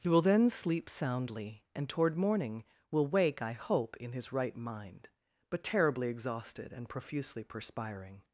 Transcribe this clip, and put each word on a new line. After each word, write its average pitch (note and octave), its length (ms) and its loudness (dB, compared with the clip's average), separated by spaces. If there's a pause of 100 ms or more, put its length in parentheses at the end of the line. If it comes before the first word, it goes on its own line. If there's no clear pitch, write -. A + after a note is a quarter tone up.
He F3 80 0
will E3 140 8
then G#3+ 260 8
sleep E3 400 -2
soundly, A2+ 720 -4 (100)
and C#3+ 120 -4
toward E3 300 2
morning E3+ 480 0 (260)
will D3+ 160 4
wake, E3 360 2
I A2+ 100 -4
hope, A#2+ 460 0
in A#2+ 140 -8
his B2 200 -8
right B2+ 240 0
mind, A2 540 -10 (400)
but F3 120 -4
terribly C#3 460 2
exhausted A#2 640 -6
and A#2 160 -10
profusely C3+ 560 -6
perspiring. G2 760 -8 (120)